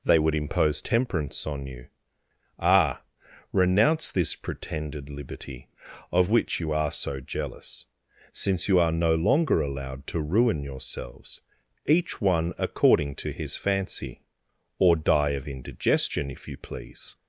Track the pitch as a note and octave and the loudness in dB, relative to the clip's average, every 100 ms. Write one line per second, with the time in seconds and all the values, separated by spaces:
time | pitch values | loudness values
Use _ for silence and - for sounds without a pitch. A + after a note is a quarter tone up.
0 | - E2 D#2 D2+ D2+ F2+ D#2 D2 - A#2 | 4 4 4 0 -2 2 2 0 -2 0
1 | B2+ E2+ C#2+ - D#2 C#2 C2+ B1 A#1+ _ | 0 -2 -2 -6 -6 -4 -6 -8 -12 _
2 | _ _ _ _ _ - E2+ F#2+ D2 - | _ _ _ _ _ -4 4 4 4 -4
3 | _ _ - - _ F#2+ F2+ F#2 B2+ D#3+ | _ _ -20 -20 _ 2 4 4 4 2
4 | - F#2 E2 - - D2+ - D#2 D2+ C#2+ | -2 -2 -2 -4 -6 -8 -6 -4 -4 -6
5 | C#2 C#2+ C2+ - - B1+ - _ - - | -8 -8 -8 -8 -8 -12 -14 _ -20 -20
6 | - F2+ F2+ A2+ - - D#2+ D2+ D2+ - | -2 2 4 4 2 -4 -2 0 -2 -2
7 | D#2 C#2 B1+ D2+ D2 G#1 - - - _ | -4 -6 -6 -4 -4 -6 -8 -10 -10 _
8 | _ _ _ - G2+ F#2 - F2+ E2+ E2 | _ _ _ -2 0 0 4 4 4 2
9 | E2+ E2 F2+ D3 D#3 F2 C#2+ C2+ C2+ C2+ | 2 2 2 2 2 0 0 -4 -6 -8
10 | - F2 D2+ G2 B2 D#2+ C#2+ C2+ - - | -6 -4 0 2 2 0 -4 -6 -6 -6
11 | B1 - - - _ _ _ _ - E3+ | -6 -8 -10 -10 _ _ _ _ 0 0
12 | - - G2 E2+ E2+ - F#2+ - C#3 G2+ | 0 0 2 4 2 -2 -4 2 4 4
13 | C#2+ C#2 D#2 C#2+ D2+ - G2+ G2 F#2+ - | 2 -4 -6 -6 -6 -4 0 0 -2 -6
14 | B1+ A#1 _ _ _ _ _ _ F#2 D#2+ | -8 -10 _ _ _ _ _ _ 4 4
15 | D#2 D#2 D2 C#2+ C#2 C2+ B1+ B1 A2+ D#3 | 4 2 2 0 -4 -8 -8 -4 0 0
16 | - - C#2 B1 - C#2 - C2+ A#1 - | 0 -4 -4 -6 -10 -10 -8 -10 -10 -12
17 | - - | -12 -12